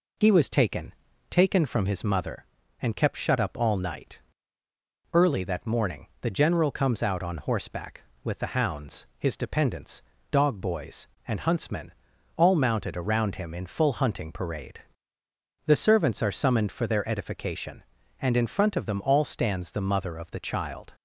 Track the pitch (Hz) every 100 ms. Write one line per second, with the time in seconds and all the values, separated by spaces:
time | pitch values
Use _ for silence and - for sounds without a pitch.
0 | _ _ 214 190 - - 117 85 80 -
1 | _ _ _ - 190 185 151 117 95 98
2 | 104 98 85 64 _ _ _ _ 123 -
3 | 151 - - 135 101 - 117 98 90 71
4 | - - _ _ _ _ _ _ _ _
5 | _ 170 180 117 90 90 113 117 101 71
6 | - _ 120 101 151 175 151 - 135 113
7 | 110 92 87 82 - 110 - 85 90 -
8 | _ _ 113 101 117 127 110 76 73 -
9 | - _ 139 - 123 - 139 85 - -
10 | _ _ _ 139 147 101 92 82 73 -
11 | - _ - 113 - 170 - 87 82 _
12 | _ _ _ - 175 180 127 110 98 85
13 | 87 110 107 - 85 85 92 - 156 123
14 | 131 - 80 - 85 80 65 - - _
15 | _ _ _ _ _ _ - 147 - 220
16 | 156 - 110 - 135 120 104 - 110 107
17 | 110 107 - 98 95 82 - - - _
18 | _ _ 135 120 117 - 208 - 104 98
19 | 135 139 147 - 110 92 90 - 98 98
20 | 90 82 82 95 - - 76 69 - -